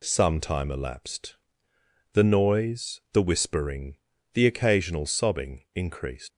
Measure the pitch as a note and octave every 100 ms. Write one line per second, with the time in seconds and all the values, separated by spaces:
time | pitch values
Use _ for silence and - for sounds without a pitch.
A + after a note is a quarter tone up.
0 | - - F2+ D#2 - D2 C#2+ C2+ C2+ B1+
1 | - - - _ _ _ _ _ _ _
2 | _ G#2 G#2+ G2+ G2+ G#2 A2+ A#2 - -
3 | _ G#2+ F2+ E2 - D#2 C#2+ C#2 C#2 C#2
4 | _ _ _ - A#2+ - A#2+ G2+ E2+ E2
5 | D2+ - A2+ D#2+ C2+ C2 _ F2+ F2+ -
6 | C2+ B1+ -